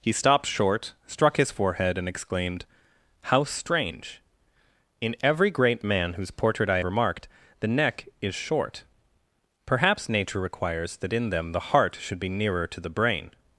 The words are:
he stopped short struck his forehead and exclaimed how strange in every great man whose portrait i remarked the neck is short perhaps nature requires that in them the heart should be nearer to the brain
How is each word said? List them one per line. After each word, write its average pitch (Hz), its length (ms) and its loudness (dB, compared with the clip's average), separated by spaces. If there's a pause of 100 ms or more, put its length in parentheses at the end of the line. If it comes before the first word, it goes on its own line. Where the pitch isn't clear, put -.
he 113 100 2
stopped 139 360 4
short 104 460 0 (120)
struck - 320 2
his 139 140 2
forehead 92 460 0
and 90 120 -4
exclaimed 90 560 -4 (580)
how 135 200 4
strange - 760 -6 (800)
in 117 220 -4
every 160 300 4
great 123 320 2
man 92 300 0
whose 92 180 -6
portrait 110 380 0
i 92 140 4
remarked 95 420 0 (320)
the 110 100 -2
neck 127 400 -2 (120)
is 98 140 -4
short - 500 -4 (840)
perhaps 175 420 2
nature 101 320 0
requires 85 580 -2
that 92 140 -2
in 117 180 0
them 82 220 -2
the 85 80 0
heart 120 400 2
should - 200 -6
be 95 80 -4
nearer 95 400 0
to - 120 -10
the 85 100 -6
brain 107 420 -2 (260)